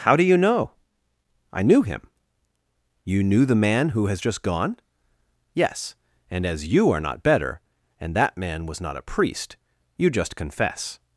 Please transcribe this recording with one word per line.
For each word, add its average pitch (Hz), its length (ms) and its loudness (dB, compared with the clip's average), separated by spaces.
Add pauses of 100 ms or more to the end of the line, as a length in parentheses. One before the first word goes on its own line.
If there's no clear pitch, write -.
"How 175 140 4
do 170 80 4
you 185 120 6
know?" 196 360 2 (800)
"I 92 80 -4
knew 190 220 6
him." 87 260 -8 (960)
"You 98 180 0
knew 101 220 4
the 131 80 0
man 110 360 2
who 110 180 0
has 98 160 -2
just - 240 -4
gone?" 101 340 -2 (800)
"Yes; - 400 -4 (340)
and 90 160 -4
as 78 220 -4
you 165 240 4
are 80 80 0
not 71 240 -8
better, 87 380 0 (380)
and 82 140 -6
that 113 240 0
man 82 300 -6
was 78 120 -10
not 76 160 -8
a 67 60 -10
priest, - 540 -6 (400)
you 175 160 0
just 98 240 -4
confess." - 640 -6 (160)